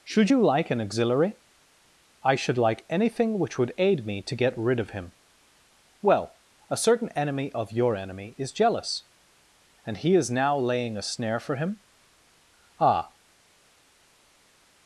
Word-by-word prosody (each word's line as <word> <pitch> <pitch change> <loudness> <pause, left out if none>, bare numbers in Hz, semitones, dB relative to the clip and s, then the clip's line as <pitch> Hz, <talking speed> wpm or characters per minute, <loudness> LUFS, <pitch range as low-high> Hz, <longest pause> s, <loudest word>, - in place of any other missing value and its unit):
"Should 220 +3 +3
you 270 -3 +5
like 170 -4 +3
an 120 - 0
auxiliary?" 120 - 0 0.8
"I 135 0 +4
should 135 +1 -1
like 110 -4 +1
anything 225 +4 +1
which 160 -6 -3
would 125 -1 0
aid 185 - +2
me 100 -2 -6
to 135 - -6
get 125 +1 +1
rid 120 +2 0
of 105 - -4
him." 95 -4 -11 0.9
"Well, - - +2 0.3
a - - -1
certain 230 0 +3
enemy 140 -1 -3
of 110 -2 -6
your 120 -2 +1
enemy 95 +4 -12
is 135 -1 -6
jealous." 230 +2 0 0.8
"And - - -7
he 175 +5 +2
is 155 -9 +4
now 135 +3 +2
laying 120 -4 -1
a 100 - -7
snare 115 +1 -3
for 150 +3 -5
him?" 190 +8 -4 1.0
"Ah!" 395 +1 +3
130 Hz, 150 wpm, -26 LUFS, 115-185 Hz, 1.0 s, you